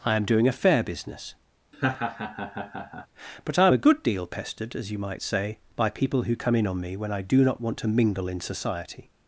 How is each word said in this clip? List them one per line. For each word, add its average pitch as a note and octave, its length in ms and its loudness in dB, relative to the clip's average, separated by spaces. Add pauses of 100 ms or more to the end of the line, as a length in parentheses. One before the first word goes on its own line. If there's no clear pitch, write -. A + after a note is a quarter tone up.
I A2+ 120 2
am G#2+ 100 2
doing A2+ 220 4
a B2+ 60 4
fair D3+ 280 4
business, - 540 -10 (2000)
but D3 120 -2
I F#3 80 6
am C3 80 6
a C3 60 6
good C#4+ 260 4
deal F#2+ 240 0
pestered, - 480 -10
as G2+ 160 -6
you G#2 80 -4
might G2 240 -6
say, G#2 360 -2 (180)
by A2 120 2
people B2+ 340 0
who A2+ 120 0
come A#2 220 2
in A2 100 4
on F#2 140 0
me F2+ 160 -6
when G#2 160 -4
I G2 80 -2
do C3 240 4
not C3 160 0
want A2+ 180 -2
to - 80 -4
mingle G#2+ 400 2
in F#2 140 -4
society. F#2 680 -6 (180)